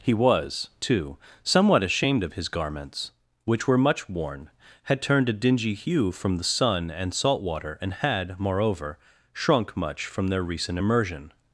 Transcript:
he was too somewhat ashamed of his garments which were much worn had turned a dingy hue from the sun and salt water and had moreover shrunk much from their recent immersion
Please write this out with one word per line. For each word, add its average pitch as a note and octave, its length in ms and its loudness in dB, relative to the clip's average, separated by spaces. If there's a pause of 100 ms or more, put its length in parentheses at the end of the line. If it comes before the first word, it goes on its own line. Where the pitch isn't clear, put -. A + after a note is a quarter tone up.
he B2+ 120 2
was G2+ 540 2 (100)
too D#2 380 -2 (260)
somewhat F3+ 400 4
ashamed C3+ 400 0
of D#2 100 -6
his F2 160 -6
garments D2+ 600 -6 (340)
which A2+ 220 0
were B2+ 100 4
much C#3 320 2
worn D#2 400 -6 (340)
had C3+ 180 0
turned C3+ 280 2
a A2+ 40 0
dingy A2+ 420 2
hue C3+ 360 0
from F#2 260 -2
the E2+ 60 -4
sun F2+ 460 0
and F2+ 240 -4
salt - 280 0
water D#2 400 -6
and G2 120 -4
had F#2+ 460 -4
moreover F#2+ 580 -2 (340)
shrunk - 460 0
much D#2 300 -4
from F#2+ 220 -2
their F#2+ 140 0
recent F2 360 -4
immersion F#2 560 0 (200)